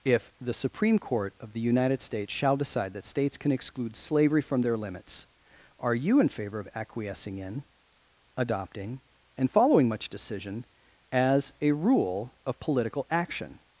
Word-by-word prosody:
If 120 Hz, -4 st, +2 dB
the 125 Hz, -1 st, -3 dB
Supreme 215 Hz, -, +2 dB
Court 105 Hz, -, -3 dB
of 110 Hz, -1 st, -15 dB
the 115 Hz, -, -5 dB
United 125 Hz, +2 st, +2 dB
States 100 Hz, -1 st, -4 dB
shall 135 Hz, +4 st, +3 dB
decide 125 Hz, -8 st, -2 dB
that 100 Hz, -2 st, -10 dB
States 140 Hz, -1 st, 0 dB
can 145 Hz, -, +1 dB
exclude 125 Hz, -3 st, -3 dB
slavery 150 Hz, +3 st, +4 dB
from 135 Hz, -3 st, 0 dB
their 120 Hz, -1 st, +1 dB
limits, 100 Hz, -5 st, -8 dB, 0.5 s
are 120 Hz, -1 st, +1 dB
you 180 Hz, -, +4 dB
in 275 Hz, -, +6 dB
favor 105 Hz, 0 st, -6 dB
of 100 Hz, -, -10 dB
acquiescing 105 Hz, -3 st, -7 dB
in, 95 Hz, +8 st, -8 dB, 0.7 s
adopting, 115 Hz, +7 st, -4 dB, 0.4 s
and 130 Hz, 0 st, +2 dB
following 215 Hz, -, +7 dB
much 110 Hz, -2 st, -3 dB
decision 105 Hz, +3 st, -6 dB, 0.5 s
as 135 Hz, +2 st, +3 dB
a 150 Hz, 0 st, +4 dB
rule 140 Hz, -, +1 dB
of 130 Hz, -, -3 dB
political 135 Hz, -1 st, -1 dB
action? 170 Hz, +2 st, -2 dB
125 Hz, 155 wpm, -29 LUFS, 110-140 Hz, 0.7 s, following